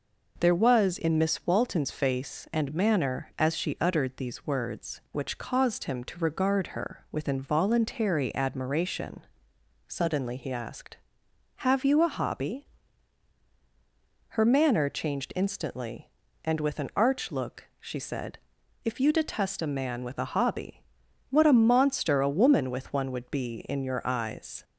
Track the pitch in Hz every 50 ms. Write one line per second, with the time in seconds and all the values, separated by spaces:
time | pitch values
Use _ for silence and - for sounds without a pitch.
0 | _ _ _ _ _ _ _ - - 175 175 175 214 240 247 226 208 190 175 -
1 | - 165 160 156 160 160 - - _ - 180 208 247 - - 170 139 - - -
2 | 143 135 127 127 131 - - - - - - 156 147 139 147 160 196 220 220 190
3 | 147 131 127 135 139 - _ - 151 160 160 - - 151 135 _ - 180 175 160
4 | 131 131 _ - 131 123 - - _ - 143 131 120 113 110 - - - - -
5 | _ _ - 151 143 - - _ - - 254 254 269 247 208 - - - 131 123
6 | 123 - - 170 170 160 156 - 185 196 202 202 180 - - 117 - - - -
7 | - _ - 151 - - 135 135 135 - 151 156 185 208 233 240 226 - - -
8 | 220 202 175 151 135 113 - - 135 135 131 135 131 127 139 160 180 180 - -
9 | - - - - - - _ _ _ _ _ _ _ _ _ _ _ _ - -
10 | 175 165 156 143 131 120 123 127 - 131 127 120 117 117 - - - - - _
11 | _ _ _ _ _ _ _ _ _ _ _ - - 254 269 262 - 269 285 302
12 | 330 320 - - 147 101 - - 135 156 220 285 _ _ - _ _ _ _ _
13 | _ _ _ _ _ _ _ _ _ _ _ _ _ _ _ _ _ _ _ _
14 | _ _ _ _ _ _ - - 220 233 254 285 311 311 226 165 143 143 - -
15 | - 151 143 139 - - - 180 190 196 - - - 139 - 127 123 113 117 -
16 | - _ _ _ _ _ _ _ - 160 160 151 151 151 143 - 139 - _ -
17 | 214 262 262 - - - 175 135 123 117 _ - - _ _ _ - - - 139
18 | - - 127 - - - - - _ _ _ _ _ _ _ _ _ 233 - -
19 | 254 294 302 330 311 - - - 202 185 - - 165 147 143 135 131 127 123 120
20 | 123 123 127 - 131 - - 190 233 240 - - 73 - - - _ _ _ _
21 | _ _ _ _ _ _ 254 294 311 311 269 226 226 226 247 247 269 277 - -
22 | - - 143 139 139 143 143 160 226 - - 160 131 131 123 131 - - - 139
23 | 135 135 127 123 123 _ - 139 127 120 117 110 - - 143 139 135 131 131 123
24 | - - 127 120 113 110 104 98 - - - - - _ _